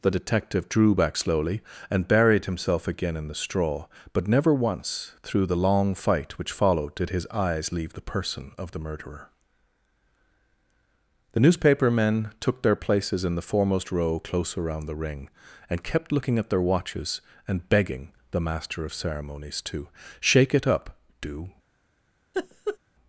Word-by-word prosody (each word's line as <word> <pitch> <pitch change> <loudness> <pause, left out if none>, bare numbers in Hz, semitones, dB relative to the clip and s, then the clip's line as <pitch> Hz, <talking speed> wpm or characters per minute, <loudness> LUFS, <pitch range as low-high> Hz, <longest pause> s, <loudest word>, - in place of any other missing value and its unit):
The - - +3
detective - - -1
drew 110 -2 +5
back 95 - +2
slowly 85 +6 0 0.3
and 95 -3 +1
buried 110 0 +6
himself 90 -2 -2
again 85 -3 -3
in 75 -1 -7
the 75 - -10
straw, - - -2 0.3
but 90 - 0
never 140 +8 +5
once 120 -5 -2
through 95 -2 0
the 90 -1 0
long 100 +2 +3
fight - - -1
which - - -4
followed 80 -7 +2
did 90 -1 -3
his 90 -1 -3
eyes 85 -7 -1
leave 80 -2 -5
the - - -12
person - - -5
of - - -9
the - - -8
murderer. 80 -1 -11 2.0
The 115 - +2
newspaper 145 -4 +6
men 110 -1 +1
took 125 +3 -2
their 105 - +5
places 100 -3 0
in 85 -1 -1
the 85 - -2
foremost 95 0 0
row 85 -2 0
close 90 +1 -3
around 80 -3 -4
the 80 - -6
ring, 75 -3 -7 0.4
and 85 0 -3
kept 165 - -2
looking 130 -5 +1
at 110 +1 -4
their 90 - +2
watches 90 0 -1 0.3
and 90 -2 -4
begging 80 -11 +2 0.2
the 90 - -1
master 80 -1 -4
of 75 - -7
ceremonies 75 -2 -6
to - - -7 0.3
"shake 130 +1 +6
it 140 - +3
up, - - 0 0.2
do." 75 +6 -9
90 Hz, 160 wpm, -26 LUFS, 80-110 Hz, 2.0 s, buried